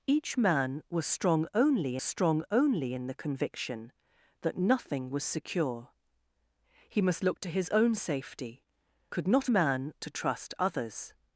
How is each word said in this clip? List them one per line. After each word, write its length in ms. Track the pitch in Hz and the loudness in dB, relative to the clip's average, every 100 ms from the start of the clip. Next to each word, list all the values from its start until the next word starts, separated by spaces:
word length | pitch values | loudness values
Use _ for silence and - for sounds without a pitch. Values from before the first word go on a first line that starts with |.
| - | 2
Each 300 | 302 - - | 0 0 2
man 460 | 214 147 131 139 - | 4 4 2 -2 -4
was 160 | 170 | -2
strong 420 | - - 190 160 160 | -2 0 2 2 2
only 420 | 214 294 254 139 127 | 2 4 2 0 -2
strong 420 | - - 175 156 - | -6 0 2 2 2
only 420 | 220 294 202 131 | 2 4 2 -2
in 120 | 127 127 | -4 -6
the 80 | |
conviction 760 | 131 151 135 143 - - 113 113 _ _ _ _ _ | -6 -6 -2 -2 -4 -8 -8 -10 _ _ _ _ _
that 140 | 170 - | -6 0
nothing 540 | 185 254 - 135 127 | 2 2 0 -6 -4
was 140 | 139 | -4
secure; 680 | - 156 - 180 147 120 117 _ _ _ _ _ _ _ _ _ _ | -2 -4 -4 -2 -2 -4 -12 _ _ _ _ _ _ _ _ _ _
he 140 | 214 | 0
must 200 | 185 175 | 2 2
look 160 | 185 - | 0 -2
to 80 | 180 | -4
his 200 | 180 180 | -4 0
own 240 | 214 233 | 2 2
safety, 720 | 214 - 139 - - 120 120 _ _ _ _ _ | 2 -2 -4 -4 -12 -12 -12 _ _ _ _ _
could 180 | - 160 | -4 2
not 220 | 262 262 | 2 4
man 460 | 214 151 131 139 - | 2 4 0 -4 -8
to 100 | - | -10
trust 440 | - 151 123 - - | -4 -4 -4 -8 -2
others. 560 | 190 147 113 - - _ _ | -2 -2 -6 -8 -12 _ _